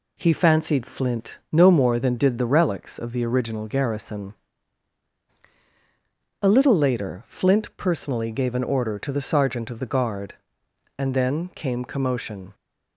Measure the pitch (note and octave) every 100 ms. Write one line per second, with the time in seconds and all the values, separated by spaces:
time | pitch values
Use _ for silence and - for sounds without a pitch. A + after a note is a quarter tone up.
0 | _ _ E3+ D3+ E3 D#3+ - C#3 - -
1 | B2+ A#2+ - - _ D#3 F#3 E3+ B2+ A#2+
2 | B2+ A#2+ C#3 A#2+ A#2+ D3 C#3+ G2 - -
3 | A#2 A#2+ A#2 B2+ A2+ A2 G#2+ C3+ C3 A2
4 | - G#2 G2 - _ _ _ _ _ _
5 | _ _ _ _ _ _ _ _ _ _
6 | _ _ _ _ G3 A3+ C#4 F#3 C#3+ A#2
7 | G2 F2+ - - F#3 G#3 G#3+ - - G#2
8 | - A#2+ A2+ A2+ B2+ A#2+ B2+ C3+ A#2+ G#2
9 | - C3+ - D3+ C3+ A#2+ A2+ A2+ B2 C3+
10 | A#2+ G2+ G2+ - _ _ _ _ _ -
11 | C3+ C3 B2+ D3+ F3+ - C#3 B2 B2 C#3
12 | C3 B2 - G#2 F#2+ - _ _ _